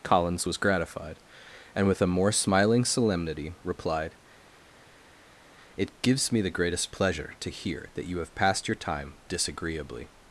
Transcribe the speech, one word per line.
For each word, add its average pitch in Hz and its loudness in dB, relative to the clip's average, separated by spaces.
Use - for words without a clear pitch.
Collins 87 2
was 87 -2
gratified; 82 -2
and 98 2
with 95 4
a 92 6
more 92 4
smiling 107 4
solemnity 85 0
replied, 82 -4
"It - -4
gives 131 2
me 113 2
the 92 0
greatest 87 -2
pleasure 92 -2
to 92 -6
hear - -8
that - -8
you 87 -6
have 80 -8
passed 98 2
your 110 0
time 71 -6
disagreeably. 73 -6